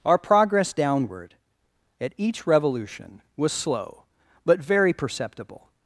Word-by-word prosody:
Our 175 - +6
progress 205 -2 +3
downward, 130 - -2 0.7
at 125 - -6
each 215 -2 -4
revolution, 140 - 0
was 155 +1 -1
slow, - - -5 0.4
but 170 +1 +5
very 190 +3 +3
perceptible. 140 -7 -9
155 Hz, 115 wpm, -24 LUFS, 135-195 Hz, 0.7 s, Our